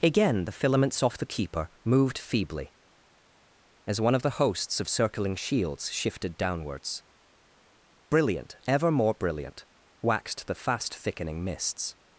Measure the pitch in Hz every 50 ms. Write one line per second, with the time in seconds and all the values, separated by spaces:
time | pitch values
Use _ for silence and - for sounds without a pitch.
0 | - 170 147 202 214 180 120 98 87 - - - - 135 131 135 135 139 - -
1 | 139 120 - - - - - - 98 - - 80 80 - - _ _ 110 123 135
2 | 135 131 127 - - - - 113 92 73 78 76 71 - _ _ _ _ _ _
3 | _ _ _ _ _ _ _ _ _ _ _ _ _ _ _ _ _ - 104 104
4 | 110 117 131 127 - 143 - - 147 120 92 - - - - - - - - -
5 | 117 107 - - 101 95 95 - - - 151 120 92 78 71 - - - - -
6 | - 113 - - - 92 82 - 95 92 90 82 78 73 69 69 - - - -
7 | _ _ _ _ _ _ _ _ _ _ _ _ _ _ _ _ _ _ _ _
8 | _ _ 147 160 156 120 90 73 - - - - - - 135 143 165 170 160 135
9 | 110 110 113 _ 101 87 78 76 69 67 - - - _ _ _ _ _ _ _
10 | - 113 110 107 - - - - - - 92 - - 131 123 113 - - - -
11 | - 107 - - 87 80 78 82 87 95 82 - - - - - - - - _
12 | _ _ _